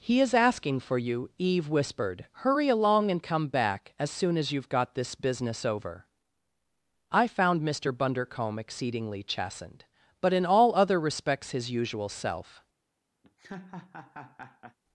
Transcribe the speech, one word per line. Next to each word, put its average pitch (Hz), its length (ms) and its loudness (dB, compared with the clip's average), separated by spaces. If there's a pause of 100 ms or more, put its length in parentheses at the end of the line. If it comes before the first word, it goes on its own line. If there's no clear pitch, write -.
"He 247 160 2
is 262 140 4
asking 226 460 2
for 127 180 -2
you," 120 400 -2
Eve 180 320 0
whispered. 120 640 -2
"Hurry 285 380 0
along 214 420 4
and 175 100 0
come 160 280 -2
back 107 500 0
as 147 100 0
soon 175 260 0
as 147 160 0
you've 139 180 -4
got 127 260 0
this 123 180 -4
business 123 500 -4
over." 101 440 -6 (1040)
I 220 160 4
found 180 340 2
Mister 151 300 -2
Bundercombe 123 680 -2
exceedingly 113 640 -6
chastened, - 640 -8 (340)
but 185 140 2
in 180 100 2
all 208 300 6
other 190 260 4
respects 151 520 -2
his 123 180 -6
usual 117 400 -4
self. - 540 -8 (2250)